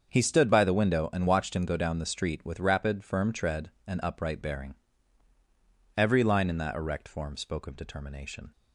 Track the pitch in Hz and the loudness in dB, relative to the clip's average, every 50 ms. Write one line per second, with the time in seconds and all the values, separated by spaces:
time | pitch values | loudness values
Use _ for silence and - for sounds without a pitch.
0 | _ _ - 127 120 - - 165 147 107 113 110 104 92 90 104 107 95 85 80 | _ _ 0 2 2 4 4 4 6 8 8 6 6 6 4 4 4 4 2 2
1 | 78 - - 90 90 90 92 95 - - - 92 90 85 87 80 85 82 82 82 | 0 -2 -2 0 2 4 4 4 2 0 -4 -2 -2 0 -2 -2 0 -2 -2 -2
2 | 82 - - - 95 87 76 - _ 82 82 - 90 95 95 95 - 107 104 98 | -4 -6 -4 -2 -2 -2 -2 -4 _ -10 -8 -2 0 2 2 2 2 -2 -2 -2
3 | - - - 95 98 110 113 - - 82 78 78 78 90 _ _ _ - 95 85 | -6 -4 -2 0 0 -2 -2 -2 -4 -2 -2 -4 -8 -10 _ _ _ -8 -6 -4
4 | - 87 - - 87 80 78 69 - 76 71 67 67 67 67 _ _ _ _ _ | -4 -6 -4 -4 -6 -6 -6 -6 -6 -6 -6 -6 -8 -12 -14 _ _ _ _ _
5 | _ _ _ _ _ _ _ _ _ _ _ _ _ _ _ _ _ _ _ 107 | _ _ _ _ _ _ _ _ _ _ _ _ _ _ _ _ _ _ _ 0
6 | 107 107 123 127 120 107 101 98 95 90 82 82 80 76 52 78 80 78 76 - | 2 4 4 4 4 4 4 2 2 0 0 -2 -4 -4 -4 -4 -4 -4 -6 -6
7 | _ - - - 76 71 71 - - _ 80 78 - - 67 - 78 - - 73 | _ -12 -10 -8 -8 -8 -10 -12 -10 _ -8 -8 -8 -10 -12 -12 -14 -12 -12 -12
8 | 71 71 69 69 69 - - - - 76 _ _ _ _ | -12 -12 -12 -12 -14 -14 -14 -16 -16 -18 _ _ _ _